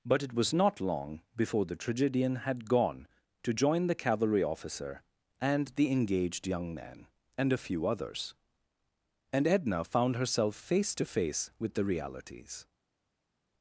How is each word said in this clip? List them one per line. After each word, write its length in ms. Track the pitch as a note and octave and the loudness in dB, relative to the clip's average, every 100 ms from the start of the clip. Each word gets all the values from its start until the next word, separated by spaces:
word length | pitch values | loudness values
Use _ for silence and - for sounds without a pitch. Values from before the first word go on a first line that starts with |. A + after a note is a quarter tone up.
But 180 | B2 C3+ | 2 0
it 100 | C#3 | 2
was 200 | A#2 A2 | 0 2
not 280 | E3 G3+ - | 4 2 2
long 420 | F#2+ D#2 C#2+ D#2 _ A2 | -2 -2 -4 -10 _ -2
before 300 | A2 A2 F2+ | 0 0 0
the 100 | E2+ | -4
tragedian 600 | - A#2 C#3 B2+ B2+ B2+ | -4 0 0 2 0 -2
had 320 | C3+ B2 G#2+ | -4 -6 2
gone 380 | B2 G2 C2 - _ _ _ | 4 4 -2 -16 _ _ _
to 120 | - | -4
join 360 | A2+ C#3 E3 F3+ | 2 2 4 0
the 80 | E3+ | 0
cavalry 460 | B2 G#2+ A2 G#2 | 0 2 4 4
officer 600 | D#2 D#2+ E2 - C#2 C#2 _ _ _ _ | 2 -2 -6 -8 -8 -10 _ _ _ _
and 280 | C3+ C#3+ C3+ | 0 0 -2
the 220 | C#3+ C#3+ | 0 2
engaged 560 | C3 G#2+ F#2 F2+ - F#2+ | 2 2 2 0 -2 -4
young 280 | F2+ F2 | -4 -4
man 320 | D#2+ A#1+ A#1+ - _ _ - | -8 -12 -16 -20 _ _ -2
and 160 | C3+ | 0
a 120 | B2+ | 0
few 200 | - F2 | 0 0
others; 500 | F2 G#2+ B1 - - - _ _ _ _ _ _ _ _ _ | 0 -2 -4 -8 -10 -14 _ _ _ _ _ _ _ _ _
and 120 | C3+ | 0
Edna 380 | D3+ F#3+ C#3 F2 | 2 2 2 0
found 320 | E2+ B2 B2 | 0 2 2
herself 400 | A#2+ B2+ - G#2+ | 0 0 2 0
face 400 | - - F3+ G3+ | -2 -2 0 0
to 100 | - | -4
face 460 | F3 A2+ E2 - - _ | -2 0 -2 -2 -8 _
with 160 | A2 | -4
the 100 | - | -2
realities. 840 | G2 E2+ C#2+ C2 - A#1+ - - - _ _ _ _ _ _ _ _ _ | 0 -2 -4 -10 -14 -18 -14 -14 -16 _ _ _ _ _ _ _ _ _